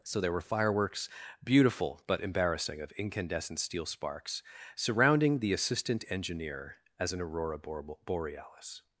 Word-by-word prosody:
So 105 - -2
there 90 -3 +1
were 90 0 -1
fireworks, 105 +1 +1 0.3
beautiful 130 -2 +5
but - - +1
embarrassing, 85 -6 0
of 75 - -10
incandescent 100 -4 -4
steel - - -2
sparks, - - -5 0.3
surrounding 145 +5 +5
the 105 -4 +1
Assistant 120 +1 0
Engineer 80 -7 -5 0.2
as 90 0 0
an 90 - -5
Aurora 80 -2 -4
Borealis. 75 0 -8
95 Hz, 125 wpm, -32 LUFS, 80-110 Hz, 0.3 s, beautiful